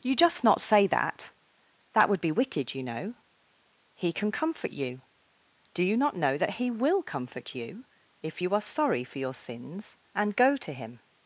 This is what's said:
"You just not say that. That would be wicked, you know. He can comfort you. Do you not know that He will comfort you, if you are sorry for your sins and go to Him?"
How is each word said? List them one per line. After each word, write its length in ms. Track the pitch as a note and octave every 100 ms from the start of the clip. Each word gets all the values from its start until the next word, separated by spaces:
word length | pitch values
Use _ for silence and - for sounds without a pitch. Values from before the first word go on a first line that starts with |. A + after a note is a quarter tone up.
"You 140 | B3
just 280 | B3 E4+ -
not 180 | A#3 -
say 260 | - G#3 G3+
that. 440 | - - - - _ _ _ _ _ _
That 160 | E3+ F3+
would 140 | F#3+
be 100 | E3
wicked, 420 | D#3 C4+ E3 B2+
you 100 | C3+
know. 320 | B2+ A#2 F#3 A#3+ _ _ _ _ _ _ _
He 180 | _ F3
can 200 | - G#3
comfort 400 | - D#4+ D#4 -
you. 300 | D3 C3 B2+ _ _ _ _ _ _ _
Do 100 | -
you 140 | F#3 A3+
not 180 | C#4+ F#3
know 220 | D3 D#3
that 180 | F3 F#3+
He 160 | B3
will 300 | A3 C4+ F#4+
comfort 520 | - C#3 B2 B2+ -
you, 320 | B2+ A#2 G3 - _ _ _
if 200 | D#3+ -
you 140 | F3+
are 80 | G3+
sorry 420 | - - D4 C3
for 140 | B2+ C#3
your 160 | C3
sins 640 | C3 - A#2+ B2+ F3+ G#3 - _
and 240 | F#3+ G#3 G3+
go 200 | B3+ C#4+
to 160 | -
Him?" 280 | C3 A2+ B2 _ _